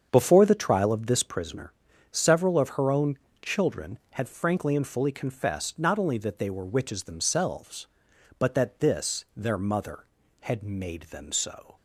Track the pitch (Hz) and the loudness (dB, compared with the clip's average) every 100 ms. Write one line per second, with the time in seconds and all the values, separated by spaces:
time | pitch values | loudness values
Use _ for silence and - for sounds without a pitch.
0 | _ 127 - 180 208 208 - 98 104 110 | _ 4 8 8 8 4 2 2 2 0
1 | 117 123 - - 82 80 - _ _ _ | 0 -2 -2 -6 -8 -12 -16 _ _ _
2 | _ - - 165 185 165 131 - 135 139 | _ 0 4 4 4 2 0 0 0 2
3 | 147 135 _ _ - - 175 - 78 110 | 0 -2 _ _ -6 0 0 -2 -12 -14
4 | _ - - - 170 175 147 143 139 123 | _ -8 -8 -2 0 0 0 0 -2 -2
5 | 143 - 135 - 110 76 - - 160 208 | -2 -2 -8 -4 -4 -2 -8 -2 0 0
6 | 185 117 104 - 101 95 92 127 127 98 | 0 -2 -4 -4 -6 -4 -2 -2 -2 -8
7 | - 82 - 160 180 73 - - - _ | -10 -6 -2 0 -2 -4 -12 -18 -18 _
8 | _ _ _ - 127 - 117 _ 151 85 | _ _ _ -2 0 2 0 _ 0 0
9 | - - - - 110 101 101 104 95 73 | -4 -8 -10 -6 -4 -2 0 -2 -4 -14
10 | _ _ _ _ - 117 101 98 90 85 | _ _ _ _ -6 -6 -4 -6 -6 -10
11 | 80 71 71 - - - - - | -12 -16 -8 -6 -6 -10 -20 -20